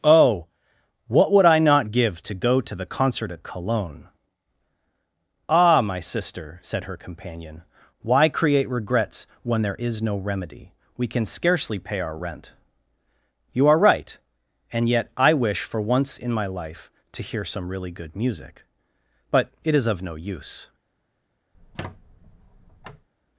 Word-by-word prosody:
Oh! 130 Hz, -, +6 dB, 0.6 s
what -, -, +4 dB
would 200 Hz, -2 st, +7 dB
I 160 Hz, -2 st, +8 dB
not 145 Hz, -7 st, +4 dB
give 110 Hz, -7 st, 0 dB
to -, -, -7 dB
go 120 Hz, +7 st, +2 dB
to 130 Hz, -, -6 dB
the 95 Hz, 0 st, -8 dB
concert 125 Hz, -2 st, -1 dB
at 85 Hz, -1 st, -12 dB
Cologne!" 95 Hz, -4 st, -5 dB, 1.4 s
"Ah! 170 Hz, -2 st, +6 dB
my 95 Hz, -3 st, -4 dB
sister," 80 Hz, -1 st, -5 dB
said -, -, -4 dB
her -, -, -9 dB
companion; 85 Hz, -3 st, -14 dB, 0.4 s
"why 155 Hz, -, +5 dB
create 145 Hz, -3 st, +1 dB
regrets 120 Hz, -5 st, -2 dB, 0.2 s
when 115 Hz, -2 st, -1 dB
there 100 Hz, -2 st, -2 dB
is 120 Hz, -2 st, -4 dB
no 105 Hz, -2 st, -2 dB
remedy? 95 Hz, -5 st, -7 dB, 0.2 s
We 125 Hz, -, -1 dB
can 120 Hz, 0 st, -2 dB
scarcely 170 Hz, -, +1 dB
pay 100 Hz, +2 st, -6 dB
our 80 Hz, -3 st, -6 dB
rent." 85 Hz, -1 st, -10 dB, 1.0 s
"You 135 Hz, +4 st, +3 dB
are 150 Hz, +1 st, +7 dB
right, -, -, +3 dB, 0.5 s
and 115 Hz, 0 st, 0 dB
yet 120 Hz, -1 st, 0 dB
I 135 Hz, +4 st, +6 dB
wish 120 Hz, -9 st, 0 dB
for 110 Hz, -, -5 dB
once 125 Hz, +6 st, 0 dB
in 120 Hz, -, -5 dB
my 110 Hz, -3 st, -1 dB
life 90 Hz, -4 st, -10 dB, 0.2 s
to -, -, -7 dB
hear -, -, -6 dB
some 90 Hz, -, -5 dB
really 90 Hz, -1 st, -7 dB
good 85 Hz, -1 st, -14 dB
music. 110 Hz, -6 st, -5 dB, 0.7 s
But -, -, +2 dB
it 155 Hz, -1 st, +2 dB
is 140 Hz, -5 st, +3 dB
of 105 Hz, -6 st, -1 dB
no 85 Hz, -3 st, -8 dB
use." 85 Hz, 0 st, -9 dB
110 Hz, 145 wpm, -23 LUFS, 90-130 Hz, 1.4 s, I